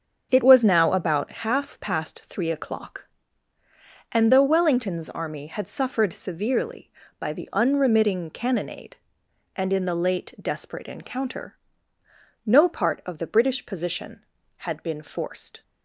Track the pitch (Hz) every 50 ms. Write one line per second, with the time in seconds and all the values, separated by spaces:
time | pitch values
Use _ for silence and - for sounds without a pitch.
0 | _ _ _ _ _ _ - 262 - 262 262 240 233 208 180 170 165 151 - 185
1 | 165 170 151 147 - - - - - 214 240 277 277 - - _ - - 185 160
2 | 160 - - - - _ - - 170 160 165 - - - - - - - _ -
3 | - _ _ _ _ _ _ _ _ _ _ _ _ _ _ _ - - - -
4 | _ _ - 233 226 226 254 269 277 269 311 339 349 330 262 240 - 202 170 170
5 | 160 - - 156 165 156 151 143 143 160 - - - - - - 269 254 - -
6 | 220 185 - - - - 170 165 202 240 262 220 156 98 - - - _ _ -
7 | - _ _ _ - 151 156 - - - - 190 233 262 285 277 277 254 220 220
8 | 214 208 190 185 170 160 - - - 247 262 214 147 - - - - - - _
9 | _ _ _ _ _ _ _ _ _ _ _ - 190 190 190 190 185 180 175 170
10 | 175 185 185 180 - - - - - 170 151 - - _ - - - - 127 -
11 | - - - 262 269 254 - - - 190 _ _ _ _ _ _ _ _ _ _
12 | _ _ _ _ _ _ _ _ _ 214 214 277 349 349 - - - 165 - -
13 | _ - 165 - 170 160 - 214 233 269 254 - - - 196 160 160 175 - -
14 | - - - - _ _ _ _ _ _ _ _ - 175 160 156 _ 165 156 151
15 | 151 - - 175 165 - - - - - - - _ _ _ _